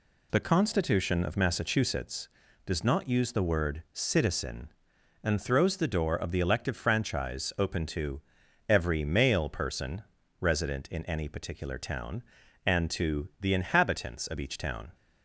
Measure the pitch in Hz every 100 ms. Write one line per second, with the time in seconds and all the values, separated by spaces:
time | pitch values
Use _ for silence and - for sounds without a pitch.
0 | _ _ _ 107 - 165 208 214 180 98
1 | - 87 90 98 92 - 82 139 123 65
2 | - - - _ _ _ - 87 110 165
3 | 131 123 123 110 87 80 76 71 - -
4 | - 170 113 - 67 58 - _ _ _
5 | _ _ 107 104 - 127 190 - 151 95
6 | 80 82 85 90 87 113 - 113 117 110
7 | 104 73 65 64 - - 98 - 78 82
8 | 73 67 _ _ _ _ - 104 85 80
9 | 73 92 131 95 76 - 69 - 67 92
10 | - _ _ _ 85 78 76 69 - 80
11 | - 80 73 80 - 80 73 64 - 67
12 | 57 101 - - - _ - 87 82 -
13 | 82 76 73 _ 95 95 92 175 147 80
14 | 65 58 - 80 67 - 78 57 60 -
15 | _ _